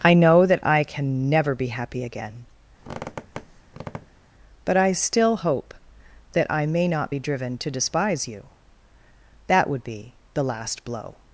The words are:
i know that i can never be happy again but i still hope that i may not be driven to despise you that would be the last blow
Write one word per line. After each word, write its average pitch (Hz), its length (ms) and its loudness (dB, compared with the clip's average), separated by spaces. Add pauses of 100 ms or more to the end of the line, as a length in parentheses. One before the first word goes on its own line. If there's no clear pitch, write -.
i 175 120 8
know 170 320 8
that 185 180 2
i 151 180 4
can 135 440 -2
never 147 260 2
be 127 140 -4
happy 120 360 -8
again 117 440 -10 (2250)
but 185 120 0
i 190 140 4
still 226 460 0
hope 147 380 -4 (580)
that 170 180 0
i 151 160 0
may 170 220 0
not 156 240 -2
be 139 100 -4
driven 127 380 -6
to - 120 -6
despise 160 560 -2
you 104 200 -14 (1000)
that 185 220 4
would 135 160 -6
be 110 300 -12 (180)
the 151 100 -2
last 113 440 -6
blow 113 300 -10 (180)